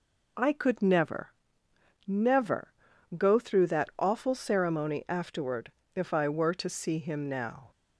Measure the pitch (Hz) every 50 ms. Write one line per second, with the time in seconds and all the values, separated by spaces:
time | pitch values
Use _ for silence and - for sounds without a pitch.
0 | _ _ _ _ _ _ _ - 240 294 294 _ - 262 233 - 214 190 185 175
1 | 156 - - - - - _ _ _ _ _ _ _ _ _ _ _ _ _ _
2 | _ - 196 202 220 240 262 269 233 175 139 - - _ _ _ _ _ _ _
3 | _ _ 180 165 196 196 208 240 - - - 190 180 170 180 156 131 - _ -
4 | 165 190 320 - - 262 262 - - - 214 190 180 170 165 156 151 156 151 131
5 | - - 175 180 170 - - 175 147 127 127 117 113 - _ _ _ _ _ 185
6 | 175 - - 160 147 147 151 160 160 160 175 - - 180 - - - 170 160 160
7 | - 170 151 151 143 139 135 131 120 110 - - - - _ _ _ _ _